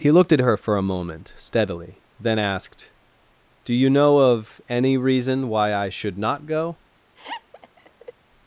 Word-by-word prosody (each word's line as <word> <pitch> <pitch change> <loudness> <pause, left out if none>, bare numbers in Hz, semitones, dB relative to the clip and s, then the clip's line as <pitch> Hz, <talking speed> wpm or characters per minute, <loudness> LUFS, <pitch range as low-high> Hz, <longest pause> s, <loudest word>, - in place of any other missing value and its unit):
He 145 - +3
looked 170 +2 +6
at 155 - +6
her 125 -1 +3
for 105 -2 -2
a 95 0 -2
moment 85 -4 -8
steadily, 85 +3 -4 0.2
then 110 -1 -1
asked: 100 -3 -5 0.7
"Do 120 - -2
you 130 +2 +3
know 145 +1 +5
of 110 -2 -4
any 130 +2 +1
reason 130 0 0
why 105 -2 0
I 100 -1 -2
should 100 0 -7
not 145 +9 -4
go?" 160 +1 -4
120 Hz, 150 wpm, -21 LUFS, 100-135 Hz, 0.7 s, looked